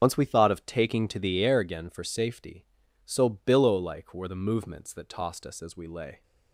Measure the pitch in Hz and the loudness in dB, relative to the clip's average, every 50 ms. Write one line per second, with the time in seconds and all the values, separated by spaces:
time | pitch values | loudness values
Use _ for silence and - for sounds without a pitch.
0 | 117 131 - - 143 - - 117 107 101 98 - _ - - 120 113 113 - 113 | 4 2 2 2 -2 2 6 6 6 6 4 0 _ -4 0 0 0 2 2 -2
1 | 110 104 - 101 92 95 90 92 104 127 135 123 98 85 87 80 82 85 - - | -2 -2 -4 -4 -2 -2 0 2 2 2 2 2 0 -2 -6 -8 -10 -12 -12 -10
2 | 85 - - 113 113 117 120 - - - - - _ _ _ _ _ _ _ _ | -10 -8 -4 -2 -4 -4 -4 -10 -16 -18 -18 -18 _ _ _ _ _ _ _ _
3 | _ - - - 131 120 104 - _ - 127 139 139 117 101 92 90 82 78 78 | _ -6 2 2 2 2 2 -2 _ 4 6 6 6 6 4 2 0 -4 -8 -10
4 | - - - 90 92 90 95 92 95 104 113 113 101 - 78 78 - - - 85 | -14 -14 -12 -10 -8 -8 -6 -4 -2 0 0 0 -2 -6 -12 -14 -14 -14 -14 -14
5 | 78 _ - - 90 85 82 - - - - - 82 85 - - 82 82 82 85 | -14 _ -8 -6 -6 -6 -6 -10 -14 -14 -14 -12 -14 -14 -12 -12 -12 -12 -10 -10
6 | 78 71 - _ _ _ _ _ _ _ | -12 -12 -14 _ _ _ _ _ _ _